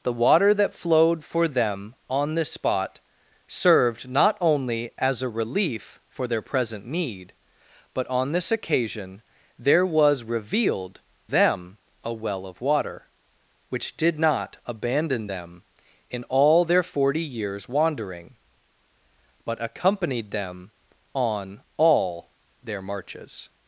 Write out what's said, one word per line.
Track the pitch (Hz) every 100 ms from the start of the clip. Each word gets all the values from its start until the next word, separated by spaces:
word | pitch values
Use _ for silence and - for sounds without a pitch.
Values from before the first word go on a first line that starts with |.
The | 127
water | 120 120 160 202
that | 202 202
flowed | - 175 160 165 170
for | - 165 165
them | 127 110 98 104 - -
on | 131 147
this | 160 156
spot | - 127 98 95 - _ _ _ _ _
served | - 180 160 123 113 127
not | 127 185 -
only | 170 147 127 117 117 -
as | 135 123
a | 127
relief | 113 110 165 185 110 - - _
for | - 123
their | 113
present | - 135 117 107
need, | 107 165 151 95 92 _ _ _ _ - _
but | - 127
on | 127 131
this | 170 -
occasion | - - 147 113 110 95 98 _ _ _ -
there | 123 165
was | 185 156 147 139
revealed | 113 117 104 220 214 104 92 - _ _ -
them | 143 190 98 87 104 _ _
a | 117
well | 117 107 98 95
of | 90
water, | 127 147 104 90 _ _ _ _ _ _ _
which | 120 - -
did | 165 151
not | 160 123 95 -
abandon | - 113 120 135 160 123 104
them | 95 87 90 _ _ _ _ _
in | 123 127
all | 131 143 165 165
their | 180
forty | 170 147 139 147
years' | 160 120 101 101 -
wandering, | 135 160 139 98 87 87 _ _ _ _ _ _ _ _ _ _ _
but | - 117
accompanied | 113 - 185 202 160 123 107
them | 104 95 90 95 _ _ _ _ 135
on | 120 104 95 107 _ -
all | 160 127 92 85 _ _ _ _
their | 113 101
marches. | 95 101 - - 90 - - _